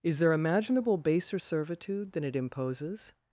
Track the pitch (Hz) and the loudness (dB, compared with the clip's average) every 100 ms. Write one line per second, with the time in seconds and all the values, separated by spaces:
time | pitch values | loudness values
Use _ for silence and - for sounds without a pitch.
0 | 170 147 165 160 160 185 220 254 233 190 | -2 4 4 4 4 2 2 2 2 2
1 | 151 165 - 190 - 156 151 170 - 196 | 2 2 0 -6 -2 -4 -2 -6 -6 -6
2 | 196 170 143 131 127 - 131 127 151 208 | -4 -4 -2 -2 -4 -4 -4 -4 -8 -10
3 | - _ _ | -14 _ _